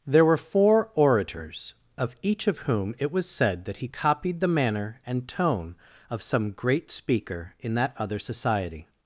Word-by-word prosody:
There 155 +4 +7
were 160 0 +6
four 205 +8 +4
orators, 95 - +1 0.2
of 125 -1 -4
each 210 +2 -1
of 205 - +1
whom 110 -5 -2
it 145 +2 -2
was 185 -1 -1
said 100 - +1
that 100 0 -8
he 125 - -6
copied 150 +7 -1
the 185 - +2
manner 115 -7 0
and 125 0 -4
tone 110 - -1 0.3
of - - -6
some 105 -1 0
great 130 - -1
speaker 95 - -3
in 115 -3 -5
that 130 +3 0
other 105 -1 -4
society. 100 -9 -3
125 Hz, 170 wpm, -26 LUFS, 105-160 Hz, 0.3 s, There